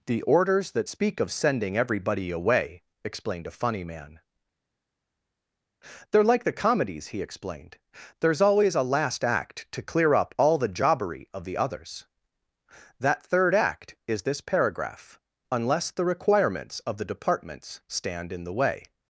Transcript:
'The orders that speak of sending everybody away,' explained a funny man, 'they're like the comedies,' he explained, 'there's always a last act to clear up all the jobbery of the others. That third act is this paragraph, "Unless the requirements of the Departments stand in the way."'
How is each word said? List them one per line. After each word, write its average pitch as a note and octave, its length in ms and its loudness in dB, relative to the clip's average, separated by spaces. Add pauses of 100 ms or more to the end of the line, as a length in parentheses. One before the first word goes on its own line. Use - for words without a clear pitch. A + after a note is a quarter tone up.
'The A#2 160 -2
orders F#3 480 2
that A2 180 -2
speak - 320 -2
of G2+ 100 0
sending G#2+ 480 0
everybody G#2 540 0
away,' F2 500 0 (220)
explained F#2 460 -8
a - 100 -14
funny A2 240 -2
man, D#2+ 380 -12 (1900)
'they're G#3 140 6
like A#3+ 180 4
the D#3 80 0
comedies,' B2+ 560 0
he G2+ 140 -6
explained, D#2+ 560 -10 (420)
'there's D#3+ 220 2
always G3+ 340 4
a C#3 80 2
last C3+ 400 0
act A#2 480 -2
to - 100 -6
clear D#3+ 320 2
up G2+ 260 2
all D#3 180 4
the B2+ 100 0
jobbery G2 640 -2
of F#2+ 140 -10
the F2+ 140 -6
others. G#2 480 -6 (920)
That C#3 240 0
third F3+ 320 2
act E3+ 400 -2 (140)
is G#2+ 140 -2
this C#3 180 -4
paragraph, G2+ 800 -4 (320)
"Unless B2+ 380 0
the F3+ 160 -2
requirements E3+ 800 0
of A2 100 -4
the G2+ 80 -6
Departments F2+ 840 -4
stand F2 440 -6
in F2 120 -8
the F2 100 -8
way."' A#2 320 -2 (260)